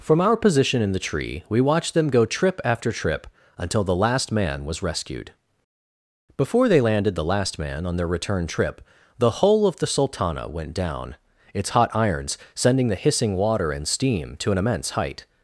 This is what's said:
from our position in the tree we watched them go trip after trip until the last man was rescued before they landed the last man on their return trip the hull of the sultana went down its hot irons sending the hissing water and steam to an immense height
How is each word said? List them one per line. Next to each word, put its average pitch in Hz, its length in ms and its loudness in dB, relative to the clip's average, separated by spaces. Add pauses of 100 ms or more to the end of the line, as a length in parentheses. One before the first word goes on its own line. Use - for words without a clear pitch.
from 160 180 4
our 208 160 4
position 139 460 2
in 98 120 0
the 92 140 -4
tree 67 400 -6
we 113 140 2
watched 151 320 2
them 160 160 2
go 120 160 4
trip - 400 -2
after 120 260 0
trip - 360 -4 (320)
until 98 240 0
the 90 120 2
last 117 360 0
man 78 340 -2
was 78 160 -6
rescued 76 480 -6 (1080)
before 247 300 2
they 175 140 6
landed 107 360 2
the 80 80 -2
last 95 360 -2
man 73 260 -6
on 87 120 -2
their 87 100 0
return 87 400 -2
trip - 320 -4 (380)
the 117 240 2
hull 208 240 6
of 180 140 0
the 151 80 -2
sultana 85 600 -2
went 78 260 -8
down 71 440 -6 (360)
its - 220 -4
hot 117 180 4
irons 90 440 -2 (160)
sending 127 340 2
the 98 80 0
hissing 117 400 0
water 98 360 0
and 73 140 -6
steam 78 520 -2
to 104 160 -2
an 92 40 2
immense 113 340 -2
height 71 340 -6 (180)